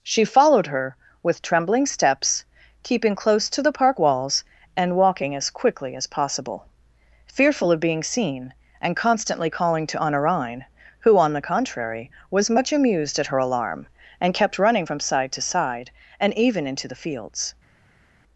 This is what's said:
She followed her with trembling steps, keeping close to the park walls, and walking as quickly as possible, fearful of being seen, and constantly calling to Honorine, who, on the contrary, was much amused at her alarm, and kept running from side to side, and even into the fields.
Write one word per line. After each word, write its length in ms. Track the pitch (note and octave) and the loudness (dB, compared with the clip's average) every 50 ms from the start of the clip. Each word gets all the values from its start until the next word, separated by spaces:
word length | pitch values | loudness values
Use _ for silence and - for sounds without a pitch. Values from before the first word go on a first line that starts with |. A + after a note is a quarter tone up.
| _ | _
She 220 | - - A3+ A3 | -2 2 2 2
followed 400 | - - C4+ C#4+ D#4 C#4+ G#3+ E3+ | 4 6 6 8 8 6 4 2
her 320 | D3+ C#3 C3 C3 C3 - _ _ _ _ _ | 0 -4 -4 -4 -6 -8 _ _ _ _ _
with 220 | - F3 D#3+ - - | -2 -2 -2 -2 -2
trembling 420 | - F3 E3 E3 F3 A3 B3+ C#4+ | 0 0 0 2 2 0 0 0
steps, 580 | C4 - - - C#3 C#3 _ - - - - - _ _ _ - _ _ _ | -2 0 2 2 2 2 _ -2 -2 -2 -4 -6 _ _ _ -20 _ _ _
keeping 340 | - - B3 A3+ A3+ G#3+ G3+ | -4 -2 -2 0 0 0 -2
close 360 | G3 - A3 G#3+ A3 G#3+ - | 0 2 2 2 2 0 -2
to 100 | - - | -4 0
the 100 | C4+ D4+ | 0 0
park 300 | C#4 - C4 C4 C#4 - | 0 4 2 2 4 4
walls, 460 | E3 D3 C3+ B2+ C3 C#3 - - - _ _ _ _ _ _ | 2 2 2 2 -2 -2 -4 -4 -4 _ _ _ _ _ _
and 180 | - F3+ F3+ F3 | -2 0 0 2
walking 400 | F#3 F#3+ F#3+ F#3 - - C#3 C#3+ | 4 4 4 2 0 -6 -6 -6
as 160 | C#3 - - | -6 -8 -8
quickly 420 | _ - - A#3 - - C#3+ B2+ B2+ | _ -2 -2 -2 -2 -2 -12 -10 -8
as 140 | C3 - | -10 -12
possible, 600 | - - D#3 C#3+ C#3 - - C3 A#2+ G2+ - _ _ _ _ _ _ _ _ _ _ _ _ _ | -8 -4 -4 -2 -2 -4 -8 -8 -8 -10 -10 _ _ _ _ _ _ _ _ _ _ _ _ _
fearful 460 | - - - F3 G3+ F#3 - - F3 E3+ | -10 0 2 2 2 4 2 2 2 2
of 80 | D#3 | 4
being 240 | E3 E3 D#3+ D#3+ D#3+ | 2 0 0 -2 -4
seen, 480 | - - B3 A3 D3+ C3+ B2+ B2+ C3 - _ _ _ _ _ | -4 -2 -2 -2 -2 -4 -6 -10 -14 -18 _ _ _ _ _
and 140 | - F3 - | -4 -4 -4
constantly 560 | - - A#3 A#3 G#3+ - - - - E3 E3 | 0 2 2 2 2 0 -6 -4 -2 -4 -4
calling 360 | - - F3+ E3+ E3 D#3+ D#3+ | -2 -2 0 0 0 0 -2
to 120 | D3 - - | -4 -4 -2
Honorine, 680 | D#3+ D#3 D3 C#3 C#3+ D#3 F#3 E3 B2+ A#2 A#2+ B2+ - _ _ _ - - _ _ | -2 0 0 0 2 0 0 0 -2 -6 -8 -12 -16 _ _ _ -20 -20 _ _
who, 160 | - A#3 G#3+ | 4 6 6
on 160 | F#3 D#3+ D3+ D3+ | 6 6 4 2
the 80 | C#3+ | -2
contrary, 720 | - - E3+ G#3+ C4 - - B2+ A#2 A2+ A2+ A2+ A2+ - _ - - _ | -4 -2 -2 -2 -2 -4 -6 -6 -6 -6 -6 -8 -10 -14 _ -20 -12 _
was 180 | - G3 G#3 - | -2 -2 0 2
much 220 | A3+ B3 C4 - | 0 0 0 0
amused 480 | D4+ D4 C#4 B3 G3+ E3 D3 C#3+ - - | 0 2 2 2 2 0 -2 -4 -4 -4
at 80 | C#3+ | -4
her 120 | - C#3 C3+ | -2 0 0
alarm, 500 | C3 B2+ B2+ B2 A2+ G2 D#2+ C#2+ D2 - _ _ - - - _ | 0 0 0 -2 -2 -4 -6 -10 -12 -18 _ _ -20 -20 -8 _
and 120 | E3+ F3+ F3+ | -2 -2 0
kept 240 | - G#3+ F#3+ - | 0 0 0 0
running 300 | - F#3+ A3 A#3+ G#3 | 2 2 2 2 2
from 160 | E3 - D3+ D3 | -2 -4 -6 -6
side 320 | - - D#3+ C3+ C3 C3 | -4 -2 -2 -2 -2 -4
to 100 | - C3+ | -6 -8
side, 520 | B2+ - - F3+ D#3+ C3 A#2+ A#2+ B2+ - _ _ - _ - _ | -6 -4 -2 -2 -2 -2 -4 -8 -10 -16 _ _ -20 _ -6 _
and 160 | G3+ G3+ - | -2 -2 0
even 320 | G#3+ A3+ B3+ A3 F3+ D3 | 2 2 2 2 0 -4
into 220 | C3+ C3+ - - C3+ | -4 -6 -6 -8 -10
the 100 | E3 - | -12 -10
fields. 560 | - E3+ C#3+ A#2+ G2+ - _ - - - - _ _ _ _ _ _ _ _ _ _ _ _ _ _ _ _ | -8 -8 -8 -8 -10 -12 _ -10 -10 -10 -10 _ _ _ _ _ _ _ _ _ _ _ _ _ _ _ _